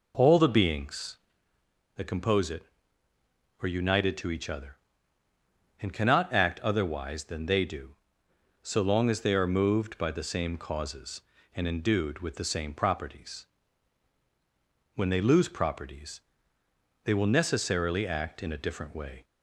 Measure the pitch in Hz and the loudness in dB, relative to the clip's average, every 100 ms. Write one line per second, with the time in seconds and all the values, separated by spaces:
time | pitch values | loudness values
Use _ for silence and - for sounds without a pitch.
0 | _ - 127 170 156 113 90 73 73 - | _ 4 6 8 6 6 4 0 -8 -12
1 | - - _ _ _ _ _ _ _ - | -14 -16 _ _ _ _ _ _ _ -12
2 | 92 95 104 104 82 80 _ _ _ _ | -4 -2 2 2 2 -6 _ _ _ _
3 | _ _ _ _ _ _ 95 87 92 95 | _ _ _ _ _ _ -4 0 2 4
4 | 95 - 87 82 - 73 69 - _ _ | 2 -2 -6 -6 -6 -10 -10 -20 _ _
5 | _ _ _ _ _ _ _ _ 101 87 | _ _ _ _ _ _ _ _ -8 0
6 | 110 151 180 110 87 - 117 104 92 73 | 2 2 2 2 2 0 -2 0 -2 -4
7 | 69 78 - 78 80 98 87 76 67 - | -8 -10 -8 -8 0 0 0 -6 -14 -20
8 | _ _ _ _ _ _ - 110 95 107 | _ _ _ _ _ _ -4 0 2 4
9 | 120 107 107 98 90 92 98 107 107 - | 2 0 2 2 2 2 4 2 -2 -6
10 | 82 80 78 90 85 85 - 78 73 - | -4 -4 -6 -4 -4 -6 -6 -6 -6 -10
11 | - - _ _ _ - 87 85 90 104 | -14 -16 _ _ _ -6 -4 -2 2 2
12 | 76 73 85 - 92 85 76 73 101 87 | 0 -6 -10 -8 -6 -4 -6 -2 -2 -2
13 | - - - - - _ _ _ _ _ | -6 -14 -18 -18 -20 _ _ _ _ _
14 | _ _ _ _ _ _ _ _ _ - | _ _ _ _ _ _ _ _ _ -2
15 | 92 92 107 170 - - 82 - 76 71 | 0 2 4 4 4 -2 -2 -2 -12 -14
16 | 76 - _ _ _ _ _ _ _ _ | -16 -18 _ _ _ _ _ _ _ _
17 | - 101 101 131 165 117 - 90 85 90 | 0 2 4 2 2 -2 0 0 0 -2
18 | 104 78 78 - 92 76 - - 76 69 | -2 -4 -4 -8 -8 -6 -6 -8 -12 -10
19 | 71 64 _ _ | -12 -14 _ _